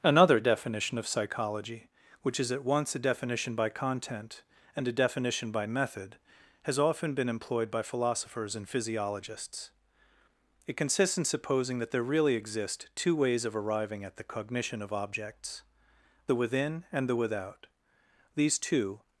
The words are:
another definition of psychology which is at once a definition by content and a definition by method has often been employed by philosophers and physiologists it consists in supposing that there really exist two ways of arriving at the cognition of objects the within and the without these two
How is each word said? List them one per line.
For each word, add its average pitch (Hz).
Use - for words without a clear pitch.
another 156
definition 113
of 113
psychology 107
which 131
is 123
at 131
once 143
a 147
definition 123
by 110
content 120
and 135
a 120
definition 123
by 104
method 110
has 139
often 151
been 131
employed 113
by 113
philosophers 117
and 104
physiologists 107
it 139
consists 180
in 165
supposing 131
that 117
there 127
really 143
exist 107
two 170
ways 123
of 107
arriving 107
at 95
the -
cognition 113
of 104
objects 104
the 135
within 135
and 131
the 120
without 104
these 151
two 107